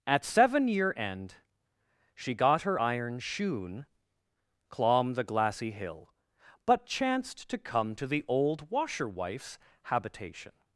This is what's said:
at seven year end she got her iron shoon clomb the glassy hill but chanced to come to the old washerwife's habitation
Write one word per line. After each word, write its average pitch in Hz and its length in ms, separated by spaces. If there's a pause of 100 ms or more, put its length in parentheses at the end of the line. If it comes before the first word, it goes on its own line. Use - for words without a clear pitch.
at 143 180
seven 254 420
year 190 300
end 95 380 (800)
she - 180
got 135 280
her 190 180
iron 120 420
shoon 120 640 (840)
clomb 123 460
the 123 80
glassy 110 480
hill 90 420 (520)
but 247 200
chanced - 640
to - 80
come 110 380
to 139 120
the 147 200
old 147 440
washerwife's 117 880 (240)
habitation 104 720 (220)